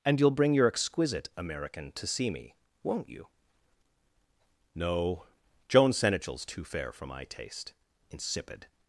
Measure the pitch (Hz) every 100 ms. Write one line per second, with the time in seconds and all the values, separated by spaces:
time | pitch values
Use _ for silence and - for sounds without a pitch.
0 | 143 143 143 139 147 143 120 - - -
1 | 160 92 - - 85 73 73 82 71 -
2 | 101 - 123 69 58 _ _ _ - 220
3 | - 58 - _ _ _ _ _ _ _
4 | _ _ _ _ _ _ _ 80 85 87
5 | 87 87 - _ _ _ - 131 135 -
6 | 107 95 - 67 - - 82 80 64 -
7 | 69 67 - - - - - _ _ _
8 | _ 80 - - - - - _